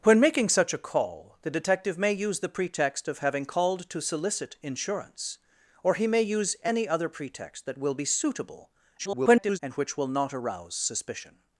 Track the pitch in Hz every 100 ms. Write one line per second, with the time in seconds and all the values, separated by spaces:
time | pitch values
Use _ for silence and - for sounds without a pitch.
0 | 214 220 302 285 220 - - - - 151
1 | 101 80 - _ 160 156 185 190 190 170
2 | 202 202 208 190 175 - 185 - 139 -
3 | - 143 143 139 139 175 180 185 175 165
4 | - 156 185 - 131 - 147 127 - 196
5 | - - - - _ _ _ _ 180 190
6 | 220 226 214 214 196 - 233 226 214 160
7 | 165 - 143 - - - - 131 139 135
8 | 143 - 311 - - - - _ _ _
9 | 190 156 131 240 208 196 139 131 143 -
10 | 135 135 139 135 120 90 87 - - 113
11 | - 113 - _ _